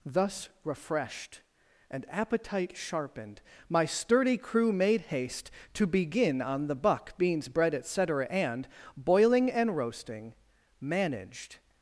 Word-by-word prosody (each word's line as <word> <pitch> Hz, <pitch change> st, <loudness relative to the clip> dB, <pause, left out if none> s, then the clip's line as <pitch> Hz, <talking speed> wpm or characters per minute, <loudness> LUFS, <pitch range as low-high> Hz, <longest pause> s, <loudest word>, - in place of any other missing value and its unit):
Thus 190 Hz, +6 st, -1 dB
refreshed, 155 Hz, -1 st, -6 dB, 0.5 s
and 135 Hz, -1 st, -8 dB
appetite 210 Hz, -3 st, -3 dB
sharpened, 125 Hz, -, -7 dB, 0.3 s
my 165 Hz, -1 st, +3 dB
sturdy 235 Hz, +11 st, +3 dB
crew 230 Hz, 0 st, +2 dB
made 205 Hz, +3 st, +3 dB
haste 125 Hz, -5 st, -6 dB, 0.2 s
to 210 Hz, -, +2 dB
begin 185 Hz, -, +1 dB
on 135 Hz, +3 st, -3 dB
the 145 Hz, -, -2 dB
buck, 205 Hz, +10 st, 0 dB
beans, 170 Hz, -8 st, 0 dB
bread, 165 Hz, +4 st, +2 dB
et -, -, -4 dB
cetera 160 Hz, -9 st, 0 dB
and, 130 Hz, -9 st, -2 dB, 0.3 s
boiling 225 Hz, -, +5 dB
and 230 Hz, -3 st, +1 dB
roasting, 115 Hz, -1 st, -7 dB, 0.5 s
managed 140 Hz, -, -4 dB
165 Hz, 120 wpm, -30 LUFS, 135-205 Hz, 0.5 s, boiling